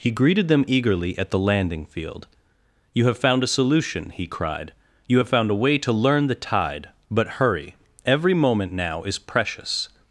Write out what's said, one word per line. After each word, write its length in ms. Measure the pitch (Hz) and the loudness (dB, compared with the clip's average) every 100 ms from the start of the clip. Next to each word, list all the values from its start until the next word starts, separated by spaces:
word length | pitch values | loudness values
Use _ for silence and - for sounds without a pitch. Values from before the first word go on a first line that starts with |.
He 80 | 123 | -2
greeted 380 | 110 135 190 170 | 2 2 4 2
them 180 | 147 131 | 2 2
eagerly 480 | 131 117 92 87 - | 0 2 0 -2 -6
at 100 | 95 | -2
the 80 | 95 | 0
landing 480 | 98 101 92 82 | 2 0 0 -6
field. 420 | 76 - 78 - - _ _ _ _ _ _ | -10 -12 -12 -14 -18 _ _ _ _ _ _
"You 140 | 117 | 0
have 140 | 120 113 | 2 2
found 240 | 135 127 | 2 2
a 40 | 127 | 0
solution!" 600 | - 131 156 - 90 82 | 0 2 2 0 -8 -10
he 220 | - 85 | -10 -8
cried. 420 | - 82 76 78 _ _ _ - | -4 -6 -6 -10 _ _ _ 0
"You 100 | 123 | 2
have 100 | 120 | 4
found 220 | 123 110 | 2 2
a 60 | |
way 240 | 104 131 147 | 2 2 0
to 120 | 131 | 0
learn 360 | 110 127 147 143 | 2 4 2 0
the 80 | |
tide 540 | 120 - 107 78 73 71 _ _ | -4 -2 -2 -2 -6 -14 _ _
but 320 | 110 110 - | -2 -2 0
hurry! 340 | 127 85 - _ _ _ | 0 0 -6 _ _ _
Every 300 | - 143 175 | 0 2 2
moment 380 | 180 139 107 95 | 2 2 2 -2
now 320 | 90 87 80 | -4 -4 -4
is 120 | 98 - | -6 -8
precious." 720 | - 123 104 - - - - _ _ | -2 -2 -2 -8 -8 -8 -8 _ _